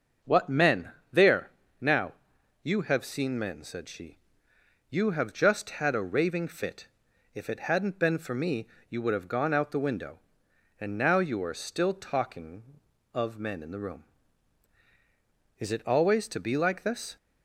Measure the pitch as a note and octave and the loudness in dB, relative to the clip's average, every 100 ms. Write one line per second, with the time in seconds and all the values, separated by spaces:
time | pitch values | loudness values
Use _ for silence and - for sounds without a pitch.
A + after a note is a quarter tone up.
0 | _ _ - E3 - C#3 E3 G#2 E2+ - | _ _ 2 2 4 4 6 4 -4 -18
1 | _ D3+ F#3+ G#2 - _ _ _ C3+ C#3+ | _ 6 8 6 -2 _ _ _ 2 2
2 | F2 - _ _ _ _ C#3 G#3 D3+ C3+ | 0 -10 _ _ _ _ -4 -4 0 -2
3 | - - C3+ B2+ G#2 D#2 D#2 F2+ D2+ - | -2 -4 -4 -2 -4 -8 -12 -12 -12 -14
4 | E2 - _ _ _ _ _ _ _ D3+ | -16 -18 _ _ _ _ _ _ _ -2
5 | G#3+ D#3 A2+ - F3+ G#3+ - - D3 A#2+ | 0 0 -4 4 4 4 -6 -2 0 0
6 | F#2 A2+ F3 E3+ E3+ - F#2 - - _ | 0 2 2 0 -6 -4 -6 -6 -20 _
7 | _ _ _ G#2+ - A2 - F3 G3 F3+ | _ _ _ -10 -8 -6 0 0 0 0
8 | E3 D#3+ D#3+ B2 E3+ A#2+ A2 - _ A#2 | 0 2 -2 -2 -2 -2 -6 -20 _ -2
9 | A#2 G#2 F2+ B2 D3+ D3 D3 D3 C#3+ G#2+ | 0 0 0 -2 2 2 0 -2 -2 -2
10 | D2+ D2+ _ _ _ _ _ _ G#2 G#2 | -8 -14 _ _ _ _ _ _ -8 0
11 | C#3 F#3 F3 G#2+ F2 D#2+ - - F#2+ F#3+ | 2 2 2 -2 -4 -6 -8 -2 -2 -2
12 | - C3+ A#2+ - D#2+ F#2 A#2 D3 _ _ | -4 -2 -2 -8 -14 -16 -20 -20 _ _
13 | _ B2+ A2+ A2+ G#2+ F#2 D#2 G2+ G2+ D#2 | _ -4 -4 -4 -6 -6 -8 -8 -8 -10
14 | _ _ _ _ _ _ _ _ _ _ | _ _ _ _ _ _ _ _ _ _
15 | _ _ _ _ _ _ G#2 A2 - C3 | _ _ _ _ _ _ -4 -4 2 4
16 | F3 A3 G3+ - A2 C#3 E3+ F#3 G#3 A#3 | 4 2 0 -6 -2 0 0 0 -4 -4
17 | - - _ _ | -10 -16 _ _